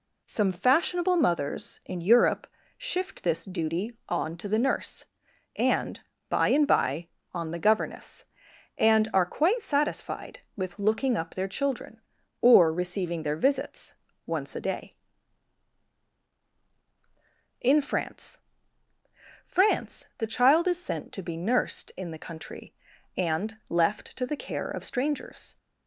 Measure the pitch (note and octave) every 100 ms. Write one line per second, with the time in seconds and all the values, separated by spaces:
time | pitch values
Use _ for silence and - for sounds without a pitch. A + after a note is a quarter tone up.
0 | _ _ - - G3 F3+ B3 D4+ - F4
1 | F4 F4+ G3+ E3 C#3 D#3 - - - F3+
2 | E3+ A#3+ E3+ - - _ _ _ - -
3 | F#4 - F3+ D#3 - F3+ D#3+ E3 A3 -
4 | - F3 D3 E3+ G3 A3 B3+ F#3+ - -
5 | - _ _ _ _ - B3 D#3+ - F#3+
6 | _ _ _ E3 E3 C#4+ C#4+ D3+ - D3
7 | E3+ _ _ F3+ D#3+ E3 G3+ G#3+ - -
8 | - - - _ - - _ - A3 A3
9 | A3 F#3 F3 - E4 A#4+ - - F#3 D#3+
10 | - - - - _ - F#3 - G3+ A3
11 | C4+ G3+ E3+ - G3 - C#4 B3 - -
12 | _ _ _ _ B3 A3 E3 D#3+ F3+ G3+
13 | F3 E3+ D3+ D#3 B3+ F3+ - - - -
14 | _ _ - D#3+ C#3 D#3 F#3 D3 - _
15 | _ _ _ _ _ _ _ _ _ _
16 | _ _ _ _ _ _ _ _ _ _
17 | _ _ _ _ _ _ B3 D4 C#4 E3+
18 | - - - - _ _ _ _ _ _
19 | _ _ - - _ - G#4 - - -
20 | - - A3 - B3 A#3+ - F4 - E3
21 | - - E3+ E3 F#3 B3 D#3+ - - -
22 | F3+ D#3+ - E3 - - - _ _ -
23 | _ - E3+ D#3+ G#3+ - _ E3+ E3 -
24 | - - B3+ C#4+ - D3 - - - -
25 | C#4+ D4 - - - - _ _